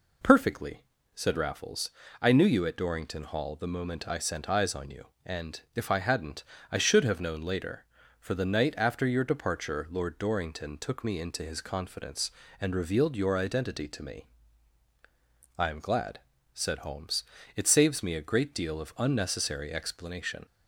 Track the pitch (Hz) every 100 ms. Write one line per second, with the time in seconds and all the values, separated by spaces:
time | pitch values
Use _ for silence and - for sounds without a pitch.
0 | _ _ - 269 - - 73 - _ _
1 | _ - 101 80 76 - - - - -
2 | - - 120 131 202 110 85 - 90 82
3 | 76 80 76 80 73 76 90 87 87 82
4 | - 82 - 80 76 101 98 76 69 64
5 | - _ - 90 82 - _ - - 98
6 | 92 127 76 69 - - - 131 - 214
7 | 135 82 87 80 82 95 87 - _ _
8 | - _ - 95 92 107 139 - 113 -
9 | 131 123 127 147 95 82 - 76 78 90
10 | 87 - 101 107 82 80 76 73 - 127
11 | 113 90 85 - 80 80 - 95 90 -
12 | - - - - - - 98 90 85 107
13 | 160 117 95 95 95 127 123 82 73 -
14 | 73 50 - _ _ _ _ _ _ _
15 | - _ _ _ - - 82 76 92 117
16 | 58 - _ _ _ - - 78 - 71
17 | 85 - - - - - - 147 151 139
18 | 95 80 76 113 143 - 80 78 78 -
19 | 127 127 92 - - 71 76 80 - -
20 | 85 87 - - - _